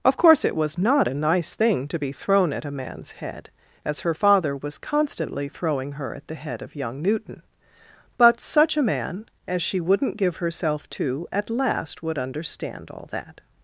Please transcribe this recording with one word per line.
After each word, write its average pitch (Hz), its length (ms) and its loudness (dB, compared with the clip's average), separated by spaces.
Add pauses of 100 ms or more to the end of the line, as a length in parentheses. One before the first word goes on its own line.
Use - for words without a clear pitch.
Of 262 140 4
course 320 260 8
it - 120 2
was 156 220 -2
not 220 300 2
a 135 60 0
nice 156 400 0
thing 160 360 2
to 165 100 -4
be 139 140 -2
thrown 185 420 2
at 117 100 -4
a 147 80 -6
man's 139 400 -8
head, - 380 -10 (340)
as - 180 -4
her 170 120 0
father 170 460 2
was 147 200 -6
constantly 220 680 -2
throwing 143 460 -2
her 139 200 -6
at - 140 -10
the 160 80 -6
head 135 260 -6
of 123 140 -10
young 131 260 -4
Newton; 208 420 -2 (760)
but 240 240 6
such - 360 4
a 294 60 2
man 165 420 0 (220)
as 180 160 -2
she - 160 -2
wouldn't 196 380 2
give 180 200 0
herself 165 540 -2
to 147 400 -2
at - 180 -2
last 226 540 -2
would 160 160 -2
understand 131 720 -6
all - 200 -12
that. 156 300 -8 (220)